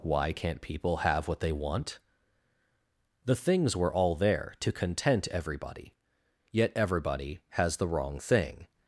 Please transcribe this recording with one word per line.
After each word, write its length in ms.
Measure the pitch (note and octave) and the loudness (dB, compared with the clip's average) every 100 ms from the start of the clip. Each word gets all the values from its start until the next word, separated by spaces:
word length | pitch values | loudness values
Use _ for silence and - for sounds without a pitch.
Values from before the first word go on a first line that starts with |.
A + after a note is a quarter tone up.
Why 300 | E2 D2 D2+ | 0 0 0
can't 280 | E2 F2 D2+ | -2 -4 -6
people 360 | - D#2 F2+ E2 | -8 -4 -2 0
have 300 | F2 D2+ D#2 | 2 0 -2
what 140 | D#2 | -2
they 100 | E2 | -2
want? 480 | D2 D2 F#2 D3+ - _ _ _ _ _ _ _ _ _ _ _ _ | -2 -2 -4 -6 -12 _ _ _ _ _ _ _ _ _ _ _ _
The 100 | B2 | 0
things 400 | B2+ - F#3 C#3+ | 0 4 4 4
were 180 | F#2 F2 | 4 2
all 220 | F2+ F#2 | 4 2
there 400 | D#2 G2+ F2+ - - | 4 2 2 -2 -4
to 120 | - | -4
content 560 | - F2+ E2+ D3 A#2 - | 0 -2 0 2 2 0
everybody; 680 | F2+ D#2 D2 C2 - - _ _ _ _ _ _ | -4 -4 -6 -8 -12 -18 _ _ _ _ _ _
yet 180 | A2 A2+ | 0 2
everybody 680 | - G2+ F2 D2 C#2 C#2 D2+ _ | 2 0 2 0 -4 -6 -10 _
has 280 | - E2+ E2 | 0 0 0
the 100 | F2+ | -2
wrong 320 | E2 C#2 C#2 | 0 -2 -6
thing. 480 | - A#2+ C#2 A1+ - _ | 2 2 2 -8 -20 _